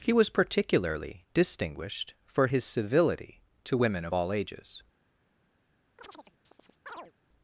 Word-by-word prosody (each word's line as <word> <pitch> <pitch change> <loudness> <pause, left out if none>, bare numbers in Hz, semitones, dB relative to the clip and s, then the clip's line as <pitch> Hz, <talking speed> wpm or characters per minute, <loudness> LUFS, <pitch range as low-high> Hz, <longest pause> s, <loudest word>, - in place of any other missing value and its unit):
He 235 - +2
was 225 -3 +5
particularly 100 - -1
distinguished 125 - 0
for 135 - +2
his 130 -1 0
civility 110 -3 +2 0.2
to 130 - -1
women 105 -9 0
of 85 - -5
all 90 +1 -1
ages. 100 -1 -6
115 Hz, 95 wpm, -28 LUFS, -, 0.2 s, was